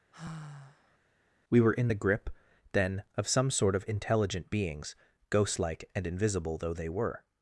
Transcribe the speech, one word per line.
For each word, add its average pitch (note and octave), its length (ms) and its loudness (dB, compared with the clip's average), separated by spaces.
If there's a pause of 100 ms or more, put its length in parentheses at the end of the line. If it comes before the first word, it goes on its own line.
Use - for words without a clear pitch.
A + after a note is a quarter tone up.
(1500)
We A#2+ 120 8
were A2+ 120 6
in B2 160 2
the A#2 80 2
grip, G2+ 340 0 (440)
then, F#2+ 300 0 (140)
of G2+ 120 -2
some C3 220 2
sort G2 240 2
of F#2+ 120 -2
intelligent G#2 640 0
beings, E2 460 -4 (340)
ghost G#2 300 2
like E2 360 -4
and F#2 120 -2
invisible F2 500 -2
though E2 180 -4
they E2 160 -6
were. F#2+ 360 -4 (160)